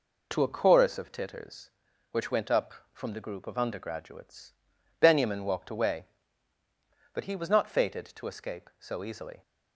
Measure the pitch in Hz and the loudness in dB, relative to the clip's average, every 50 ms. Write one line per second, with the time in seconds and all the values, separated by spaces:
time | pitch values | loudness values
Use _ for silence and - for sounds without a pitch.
0 | _ _ _ _ _ _ - 160 143 127 - - - 190 175 143 107 - - - | _ _ _ _ _ _ -2 0 0 -2 -2 2 6 8 8 8 8 6 2 -8
1 | 90 - - - 98 95 - - - - - - - _ _ _ _ _ _ _ | -12 -10 -8 -8 -8 -8 -8 -12 -14 -14 -16 -20 -20 _ _ _ _ _ _ _
2 | _ _ - 117 - - 127 113 110 - 123 110 - - - - _ _ _ - | _ _ -4 -4 -2 0 -2 -2 0 2 2 2 2 -2 -20 -20 _ _ _ -8
3 | - 117 101 110 98 113 101 95 - 110 98 123 123 120 104 95 - 85 80 80 | -8 -6 -6 -6 -8 -8 -8 -8 -8 -6 -4 -2 -2 -2 -4 -6 -8 -8 -8 -8
4 | 78 - - 90 90 _ - - - - _ _ _ _ _ _ _ _ _ _ | -10 -12 -18 -18 -18 _ -20 -20 -20 -20 _ _ _ _ _ _ _ _ _ _
5 | - 165 160 147 127 110 101 101 101 98 95 90 - - 113 107 117 104 87 80 | 6 8 8 6 2 0 -2 -4 -2 -4 -4 -4 -6 -10 -4 -2 0 0 0 -4
6 | 82 _ _ _ _ _ _ _ _ _ _ _ _ _ _ _ _ _ _ _ | -10 _ _ _ _ _ _ _ _ _ _ _ _ _ _ _ _ _ _ _
7 | _ _ _ - - - 196 180 165 160 202 214 - - - 143 113 95 - 92 | _ _ _ -8 -6 -6 -6 -6 -2 2 2 2 2 2 0 0 0 0 -2 -8
8 | - - - - - 104 92 - - 110 90 87 _ - _ _ - - 110 90 | -12 -12 -14 -10 -10 -10 -10 -8 -10 -10 -10 -10 _ -20 _ _ -10 -8 -8 -6
9 | 95 110 107 - - 80 80 85 _ _ _ _ _ _ _ | -6 -8 -10 -10 -12 -14 -14 -16 _ _ _ _ _ _ _